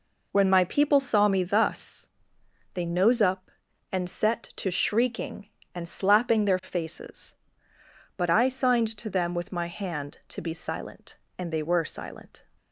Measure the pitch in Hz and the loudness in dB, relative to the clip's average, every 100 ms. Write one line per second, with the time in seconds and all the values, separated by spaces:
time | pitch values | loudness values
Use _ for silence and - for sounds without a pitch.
0 | _ _ _ 202 196 190 180 - 294 285 | _ _ _ 2 4 4 4 0 4 2
1 | - 208 208 196 180 208 220 165 - - | 4 2 4 2 2 2 2 2 0 -4
2 | - _ _ _ _ _ _ - 170 170 | -12 _ _ _ _ _ _ -6 -2 4
3 | 202 240 190 190 _ _ _ _ _ 190 | 4 4 2 0 _ _ _ _ _ -2
4 | 180 - 214 233 - - 190 - - 208 | -2 0 0 0 -8 -6 -4 -2 0 2
5 | 247 - 151 180 - _ _ 175 170 - | 0 -2 -8 -8 -14 _ _ -8 -6 -2
6 | 190 208 240 220 208 185 - 175 160 - | 4 4 4 2 2 0 0 -4 -4 -8
7 | - - - _ _ _ _ _ - - | -8 -10 -12 _ _ _ _ _ -20 -20
8 | _ - 175 175 254 - 254 240 220 - | _ -4 2 4 2 2 2 2 0 -4
9 | 208 180 175 175 175 175 170 - 196 156 | -4 -2 0 -2 -4 -6 -6 -6 -6 -4
10 | 143 - _ - 160 165 - 165 - - | -8 -12 _ -8 -6 -4 -4 -4 -8 -12
11 | - - _ - 175 160 156 175 151 - | -20 -20 _ -8 -4 -2 0 0 0 -6
12 | - - - - _ _ _ | -8 -12 -16 -20 _ _ _